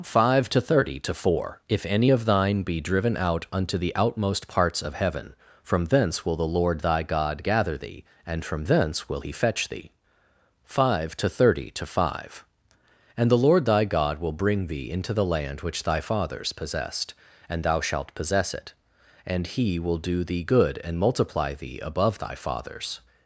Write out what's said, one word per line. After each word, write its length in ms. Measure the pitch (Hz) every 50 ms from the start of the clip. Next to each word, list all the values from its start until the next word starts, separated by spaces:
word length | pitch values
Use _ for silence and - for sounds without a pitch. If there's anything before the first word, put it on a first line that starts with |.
| 170
Five 460 | - - 117 113 123 131 135 127 -
to 120 | - 131
thirty 380 | - - 160 139 - - 69 67
to 120 | - - 85
four 480 | - - 98 85 73 50 50 - - _ -
If 160 | 110 95 -
any 260 | 87 101 107 120 131
of 160 | 135 120 113
thine 380 | 110 101 98 95 98 101 101 92
be 160 | 92 85 82
driven 380 | 78 - 92 95 101 120 113
out 300 | - 90 87 85 82 - _
unto 260 | - 95 95 - -
the 160 | 90 87 87 -
outmost 500 | 92 104 117 - 110 104 98 98 - -
parts 340 | - - 95 90 82 - -
of 140 | - 73 78
heaven, 400 | - 101 87 78 69 55 53 - _ _ - - _
from 260 | _ - 101 87 85
thence 380 | 80 131 139 117 85 80 - -
will 120 | 90 82
the 100 | 78 82
LORD 340 | 80 82 87 87 87 85 78
thy 220 | - 85 80 80 80
God 400 | - 85 78 76 76 76 73
gather 340 | 78 - 104 113 104 87 76
thee, 280 | 69 - - - - - _ _ _ _
and 220 | 85 82 82 82
from 200 | - 85 76 76
thence 440 | 85 147 175 98 78 85 - - -
will 120 | 71 67
he 100 | - 73
fetch 380 | - - - 113 104 - - -
thee: 200 | - - - - _ _ _ _ _ _ _ _ _ _ _ _ _ _ _
five 520 | _ - - 131 131 107 80 80 80 -
to 120 | - -
thirty 440 | 95 - - 127 117 85 71 64 -
to 120 | _ - -
five 600 | - - 98 87 71 - - - - - - - _ _ _ _ _ _ _ _ _ _ _ _ _ _
And 160 | - 120 120
the 60 | 123
LORD 280 | 120 123 143 175 185 135
thy 200 | 120 107 104 107
God 340 | 98 87 80 76 73 76 73
will 120 | 85 80
bring 360 | 78 80 98 104 104 101 92
thee 240 | 80 82 71 65 57
into 220 | 78 92 87 -
the 120 | 104 107 101
land 380 | 87 82 78 71 69 71 67
which 220 | - 85 - - -
thy 180 | 82 80 78
fathers 500 | - - 113 107 90 - 65 - - -
possessed, 600 | - - - - - 78 62 - - - - - - _ _ - - _ - -
and 140 | 85 85
thou 180 | 78 82 80 82
shalt 320 | 76 - - 71 69 -
possess 400 | _ - 85 82 95 98 92 -
it; 220 | - - - - _ _ _ _ _ _ _ _ _ _ _
and 220 | - 90 90 87
he 320 | - - - 123 104 87 85
will 200 | 85 87 85 80
do 260 | 80 90 87 87 90
thee 180 | 87 90 87
good, 360 | 82 - 127 123 95 71 69 - -
and 140 | 85 82 85
multiply 560 | 95 120 131 - 113 - - 82 73 71 71
thee 240 | - 69 64 65 -
above 360 | - - 78 87 95 113 101 -
thy 160 | - - -
fathers. 680 | - - - 64 60 - - - - - - - - _ _ _ _ _